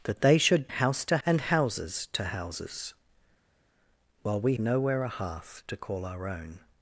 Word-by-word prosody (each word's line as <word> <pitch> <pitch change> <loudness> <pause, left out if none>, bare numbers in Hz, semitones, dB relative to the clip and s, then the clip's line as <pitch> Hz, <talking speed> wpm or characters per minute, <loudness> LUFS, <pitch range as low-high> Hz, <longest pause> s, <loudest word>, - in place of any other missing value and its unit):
That 105 - -5
they 140 +3 +8
should 155 -4 +4
house 130 +1 0
to 170 - +3
and 165 -1 +3
houses 145 - 0
to - - -1
houses, - - -7 1.3
while 105 -1 -2
we 130 +4 +2
nowhere 130 +4 +1
a 125 - -3
hearth 90 -8 -9
to - - -7
call 95 -2 -7
our 90 +1 -8
own 85 -2 -10
125 Hz, 160 wpm, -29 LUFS, 95-135 Hz, 1.3 s, they